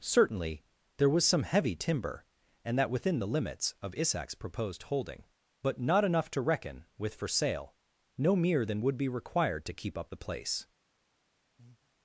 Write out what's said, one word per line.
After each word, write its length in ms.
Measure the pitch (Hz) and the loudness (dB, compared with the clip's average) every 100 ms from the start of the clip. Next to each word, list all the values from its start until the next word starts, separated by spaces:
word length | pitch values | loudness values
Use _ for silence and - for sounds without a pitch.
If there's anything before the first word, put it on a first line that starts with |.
Certainly, 600 | - - 214 98 80 78 _ _ _ - | 4 4 4 2 -2 -4 _ _ _ 2
there 120 | 139 | 4
was 140 | 160 - | 4 4
some 160 | 165 | 2
heavy 320 | - 180 147 | 2 0 0
timber, 500 | 85 - 151 78 - _ _ _ _ | -2 -2 -2 -2 -8 _ _ _ _
and 120 | 117 123 | -2 0
that 100 | 123 | 0
within 300 | 123 190 156 | 0 0 0
the 80 | 98 | 0
limits 480 | 147 95 - - - | 0 -2 -4 -6 -4
of 100 | 98 | -8
Isak's 400 | 90 160 87 71 | -2 -2 -2 -6
proposed 480 | - 95 - 107 87 | -10 -8 -4 -6 -6
holding, 420 | - 143 107 69 - _ _ _ | -4 -4 -4 -12 -18 _ _ _
but 180 | 135 135 | -4 -2
not 240 | 127 190 | 2 2
enough 280 | 202 170 - | 4 0 0
to 100 | - | -2
reckon 460 | 127 156 - 65 - - | 0 -2 -4 -12 -18 -6
with 160 | 104 | -6
for 140 | - 101 | -4 -2
sale; 480 | - 147 82 71 _ _ _ _ - | 0 0 -2 -6 _ _ _ _ 0
no 180 | 151 | 2
mere 300 | 196 170 160 | 4 4 2
than 160 | 107 104 | 2 2
would 160 | 123 127 | 0 0
be 140 | 135 | -2
required 560 | 123 - 175 143 78 - | -2 -4 0 0 -2 -6
to 80 | |
keep 240 | - 101 - | -6 -6 -6
up 140 | 85 | -10
the 60 | |
place. 520 | - - 73 - - - _ _ _ _ _ _ _ _ _ 120 120 _ _ | -10 -8 -6 -4 -6 -8 _ _ _ _ _ _ _ _ _ -20 -20 _ _